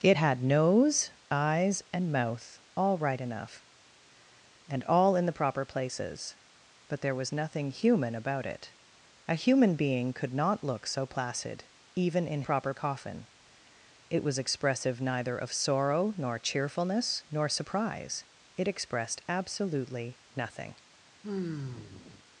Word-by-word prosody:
It 195 0 +8
had 130 -6 +3
nose, 220 - +6 0.2
eyes, 155 +7 +2
and 180 -3 -1
mouth 120 -3 -2 0.2
all 195 +1 +3
right 140 -5 0
enough, 120 -5 -8 1.1
and 135 -2 -3
all 180 +3 +6
in 175 - +3
the 170 - +1
proper 135 -2 0
places; 130 -2 -6 0.5
but 145 - -5
there 135 -2 0
was 130 +1 -3
nothing 150 -1 -3
human 135 - +3
about 135 +3 -3
it. - - -9 0.6
A 165 - +2
human 240 +2 +6
being 130 -4 0
could 130 -1 -5
not 170 +9 +1
look 130 -6 -4
so 135 -1 -1
placid, 125 -2 -5 0.3
even 175 -3 +1
in 145 -2 -3
proper 135 0 0
coffin. 140 -1 -6 0.8
It 165 -2 0
was 145 -3 +1
expressive 130 -1 0
neither 125 -1 -1
of 125 - -6
sorrow, 145 +9 +2
nor 120 -7 -3
cheerfulness, 175 - 0
nor 150 0 0
surprise, 195 +8 -2 0.3
it 185 - -1
expressed 120 - -2
absolutely 140 - -3 0.2
nothing! - - -7
145 Hz, 130 wpm, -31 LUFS, 130-175 Hz, 1.1 s, It